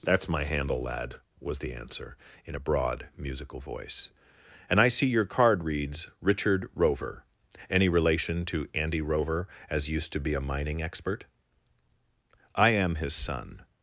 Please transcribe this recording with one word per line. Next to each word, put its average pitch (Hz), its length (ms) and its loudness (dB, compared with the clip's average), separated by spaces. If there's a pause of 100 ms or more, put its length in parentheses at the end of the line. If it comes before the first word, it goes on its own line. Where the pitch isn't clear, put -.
"That's 92 240 2
my 76 160 0
handle, 69 380 -2
lad," 62 340 -6 (240)
was - 200 -6
the 62 140 -6
answer, 60 440 -10 (280)
in 69 100 -8
a 71 40 -6
broad, 69 600 -2
musical 67 420 -8
voice. 64 520 -6 (580)
"And 101 100 4
I 120 100 6
see 135 180 4
your 113 180 4
card 110 380 4
reads 73 460 -4 (120)
Richard 98 540 2
Rover. 71 500 0 (440)
Any 95 200 4
relation 82 580 2
to 78 260 -4
Andy 78 280 -2
Rover, 78 460 -2 (220)
as 76 200 -2
used 78 240 -4
to 80 60 -2
be 73 160 -2
a 69 60 -2
mining 73 400 -4
expert?" 87 440 -6 (1300)
"I 110 160 6
am 95 240 2
his 76 200 -2
son." - 480 -4 (200)